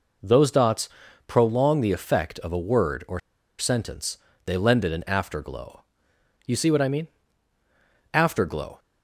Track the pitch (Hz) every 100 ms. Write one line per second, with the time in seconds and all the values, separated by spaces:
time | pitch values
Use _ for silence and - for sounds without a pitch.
0 | _ _ 98 123 147 139 117 107 - -
1 | - _ - 123 113 120 139 156 110 87
2 | - 113 78 - 85 87 87 123 80 69
3 | - 90 _ _ _ - - 123 - -
4 | - - _ _ - 90 107 123 92 82
5 | 85 98 - 78 73 62 - - _ _
6 | _ _ _ _ - 120 165 151 135 143
7 | 160 _ _ _ _ _ _ _ _ _
8 | _ 147 165 - 87 78 65 - _ _